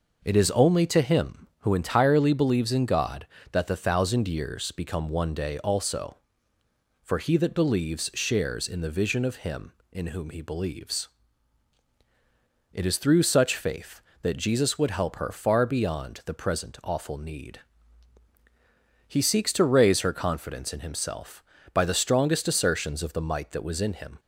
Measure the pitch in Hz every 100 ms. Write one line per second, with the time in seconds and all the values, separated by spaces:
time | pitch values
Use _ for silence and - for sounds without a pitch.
0 | _ _ - 101 90 - 147 175 170 170
1 | 127 165 69 - - _ 107 95 87 123
2 | 135 147 143 143 135 123 113 131 123 85
3 | 64 69 - - - 90 87 92 92 87
4 | 92 120 98 80 64 62 - - 82 87
5 | 80 80 82 76 76 71 101 101 - 57
6 | - - _ _ _ _ _ _ _ _
7 | - 87 - 160 170 - 104 101 80 80
8 | - - - 110 73 60 - 90 80 80
9 | 104 123 127 - - 67 - _ _ 95
10 | 82 90 78 82 76 82 92 - - -
11 | - _ _ _ _ _ _ _ _ _
12 | _ _ _ _ _ _ _ - 92 -
13 | 139 170 156 139 127 - - - - -
14 | _ _ 87 73 107 117 139 - 143 95
15 | 85 - 69 - 107 113 120 131 98 76
16 | 64 58 - - 98 85 82 - - 82
17 | - 73 80 76 - - _ _ _ -
18 | _ _ _ _ _ _ _ _ _ _
19 | _ 143 - 214 - - 156 131 107 95
20 | 92 - 90 80 - 64 - - - -
21 | - - - - _ _ - - 90 90
22 | - 127 147 160 - - 95 82 - 73
23 | 82 82 80 76 73 73 82 82 104 90
24 | - 67